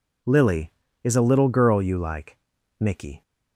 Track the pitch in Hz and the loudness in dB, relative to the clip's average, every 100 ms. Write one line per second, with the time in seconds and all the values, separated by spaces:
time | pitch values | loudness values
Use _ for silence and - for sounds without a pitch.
0 | _ _ - 143 123 82 80 _ _ _ | _ _ 0 2 2 0 -6 _ _ _
1 | 127 120 120 135 135 120 120 101 92 90 | -2 0 2 2 2 2 2 2 -2 -4
2 | 82 78 - _ _ _ _ _ 107 92 | -6 -8 -14 _ _ _ _ _ -4 -4
3 | 71 69 _ _ _ | -12 -18 _ _ _